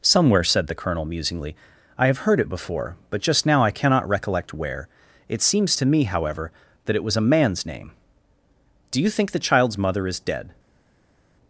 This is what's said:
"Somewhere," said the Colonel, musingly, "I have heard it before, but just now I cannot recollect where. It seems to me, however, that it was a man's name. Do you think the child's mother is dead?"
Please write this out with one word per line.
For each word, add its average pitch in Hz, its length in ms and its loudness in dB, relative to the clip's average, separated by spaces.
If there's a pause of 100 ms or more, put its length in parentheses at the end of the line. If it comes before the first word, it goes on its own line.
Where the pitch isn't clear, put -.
"Somewhere," 120 420 4
said 92 220 2
the 80 100 -6
Colonel, 85 300 -4
musingly, 80 500 -6 (400)
"I 127 120 2
have 131 120 0
heard 208 200 2
it 80 100 0
before, 82 460 -6 (160)
but 104 100 -4
just - 240 0
now 147 180 4
I 110 60 4
cannot 131 380 0
recollect 95 440 -2
where. 71 360 -8 (420)
It 110 140 -4
seems 202 340 0
to 135 100 -2
me, 147 180 4
however, 80 480 -4 (340)
that 107 100 -2
it 92 80 -2
was 107 140 -2
a 113 140 2
man's 131 340 2
name. 65 260 -12 (1000)
Do 131 100 0
you 208 80 2
think 208 220 -2
the 160 80 -2
child's 127 380 4
mother 95 300 0
is 90 140 -6
dead?" 71 320 -6 (960)